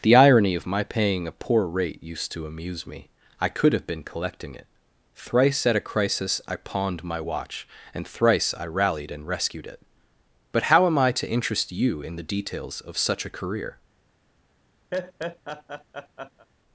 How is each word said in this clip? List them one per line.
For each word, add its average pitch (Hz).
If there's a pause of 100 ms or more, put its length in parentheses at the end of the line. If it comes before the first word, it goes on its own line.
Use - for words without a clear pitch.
The 110
irony 120
of 82
my 98
paying 98
a 82
poor 110
rate 87
used 80
to 78
amuse 80
me. 76 (300)
I 92
could -
have 104
been 80
collecting 85
it. - (500)
Thrice 139
at 113
a 104
crisis -
I 92
pawned 92
my 82
watch, 78 (260)
and 85
thrice -
I 85
rallied 82
and 76
rescued 85
it. - (720)
But 120
how 180
am 160
I 131
to -
interest 113
you 92
in 78
the 82
details 85
of 85
such -
a -
career? 90 (3000)